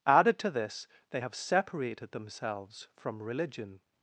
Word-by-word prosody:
Added 225 +12 +9
to 210 - +1
this, 105 - -3 0.2
they 130 - -2
have 125 -3 -5
separated 165 - 0
themselves 105 -2 -7
from 110 -1 -6
religion. 115 - -5
120 Hz, 135 wpm, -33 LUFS, 105-140 Hz, 0.2 s, Added